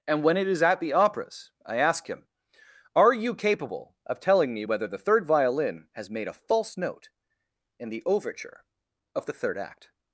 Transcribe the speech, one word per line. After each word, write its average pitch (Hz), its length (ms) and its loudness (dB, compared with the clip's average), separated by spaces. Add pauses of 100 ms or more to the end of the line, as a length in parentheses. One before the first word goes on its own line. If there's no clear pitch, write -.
And 151 160 0
when 160 140 4
it 190 100 0
is 170 160 2
at 180 160 4
the 165 140 -4
operas, 190 580 0 (140)
I 113 120 -4
ask 156 300 2
him: - 200 -12 (680)
'Are 208 180 8
you 226 220 -4
capable 156 600 -4 (100)
of - 140 -6
telling 180 340 4
me 107 120 -6
whether 107 240 -2
the 95 100 -8
third 208 280 0
violin 131 680 0
has 104 160 -12
made 110 180 -6
a 87 60 -10
false - 440 -4
note - 320 -8 (720)
in 117 100 -10
the 110 160 -10
overture - 600 -4 (480)
of 127 120 -6
the 143 80 -6
third 98 240 -4
act? - 340 -14 (220)